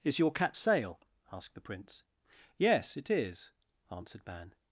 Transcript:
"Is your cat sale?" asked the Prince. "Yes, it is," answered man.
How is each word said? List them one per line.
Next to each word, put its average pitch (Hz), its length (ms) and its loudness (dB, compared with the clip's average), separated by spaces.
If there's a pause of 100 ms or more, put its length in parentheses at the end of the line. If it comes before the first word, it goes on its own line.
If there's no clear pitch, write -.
"Is 143 160 2
your 160 120 6
cat - 260 0
sale?" 135 440 2 (320)
asked - 220 -12
the - 60 -14
Prince. - 440 -12 (520)
"Yes, 190 400 2
it 143 140 -10
is," 113 420 -2 (380)
answered - 360 -12
man. 87 280 -12 (180)